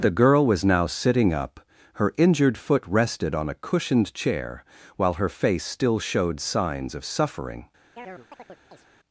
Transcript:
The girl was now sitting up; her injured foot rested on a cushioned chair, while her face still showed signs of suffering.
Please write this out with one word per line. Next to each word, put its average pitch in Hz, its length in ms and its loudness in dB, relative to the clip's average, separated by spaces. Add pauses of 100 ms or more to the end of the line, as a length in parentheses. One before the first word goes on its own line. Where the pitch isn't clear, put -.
The 110 80 4
girl 135 380 6
was 98 180 0
now 90 220 4
sitting 120 440 0
up; 71 280 -4 (340)
her 104 240 -2
injured 143 400 4
foot - 300 -2
rested 90 480 0
on 78 140 -2
a 69 40 -6
cushioned 127 640 0
chair, 62 480 -6 (340)
while 92 160 2
her 90 160 -2
face 98 340 0
still 117 360 -2
showed 87 400 -2
signs 73 560 -4
of 69 100 -12
suffering. - 640 -6 (1400)